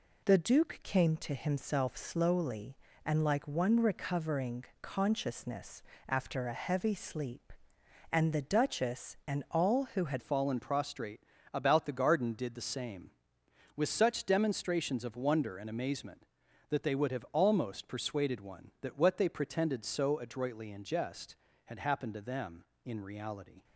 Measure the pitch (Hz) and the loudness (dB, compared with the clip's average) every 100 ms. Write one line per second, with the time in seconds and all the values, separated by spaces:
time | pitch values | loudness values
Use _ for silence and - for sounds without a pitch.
0 | _ _ - 196 160 269 330 - - 190 | _ _ 4 4 6 4 4 -4 0 4
1 | 165 160 - 139 151 143 - 143 131 - | 4 2 -2 -2 0 -2 0 0 0 -4
2 | - 165 170 180 151 107 110 - - - | -6 0 2 2 0 -4 -8 -14 -20 -10
3 | - 156 151 143 151 147 185 233 226 - | 0 2 4 2 0 0 4 4 4 0
4 | - 175 160 143 127 120 - _ - - | -2 -2 0 0 0 -4 -10 _ -8 0
5 | 202 220 - - - 107 - - - - | 2 2 -2 -6 -8 -8 -10 -18 -20 -20
6 | - 131 - 135 123 117 - 180 220 202 | -2 -2 -2 -4 -4 -4 -2 0 0 -2
7 | - 156 135 123 _ - - _ _ - | -6 -6 -6 -8 _ -20 -20 _ _ -20
8 | - 165 160 151 135 208 269 - 123 123 | -2 2 2 0 2 2 2 0 -4 -4
9 | - - - 143 - 160 185 254 262 - | -12 -14 -4 -4 0 2 4 2 0 -2
10 | 160 135 - 139 139 127 - 143 143 - | -2 -4 -2 0 0 -2 0 -2 -2 -6
11 | 110 107 _ _ - 139 139 156 - 127 | -10 -10 _ _ -8 2 6 6 4 2
12 | 131 165 120 110 123 117 - 135 123 95 | 4 4 2 -2 -6 -6 -8 -6 -6 -8
13 | - _ _ _ _ _ - - 151 - | -14 _ _ _ _ _ -16 -4 -2 4
14 | 226 - - 190 214 - - 175 - 127 | 4 2 2 4 4 0 -2 -2 0 -4
15 | 117 120 135 156 117 92 107 113 131 139 | -4 -2 2 2 2 -6 -8 -4 -4 -4
16 | 101 - _ _ _ _ _ 147 147 139 | -8 -18 _ _ _ _ _ 0 0 0
17 | 143 123 - 151 196 208 107 - - 123 | 0 -2 -2 2 4 4 0 -6 -8 -6
18 | - 151 143 113 98 87 - _ 131 127 | -4 -2 -2 -2 -8 -16 -18 _ -10 2
19 | 175 - 180 - 143 - 160 127 - - | 2 4 -2 0 -4 0 0 -2 -4 -2
20 | 139 147 120 131 127 110 110 101 98 170 | 0 0 -4 -4 -6 -6 -10 -10 -4 -4
21 | 107 - - - _ _ - 113 143 139 | -4 -8 -16 -18 _ _ -16 -6 -2 -2
22 | 117 104 104 131 98 85 _ _ 131 110 | -2 -6 -6 -6 -6 -10 _ _ -8 -6
23 | 98 104 107 101 87 - _ | -6 -8 -8 -8 -12 -20 _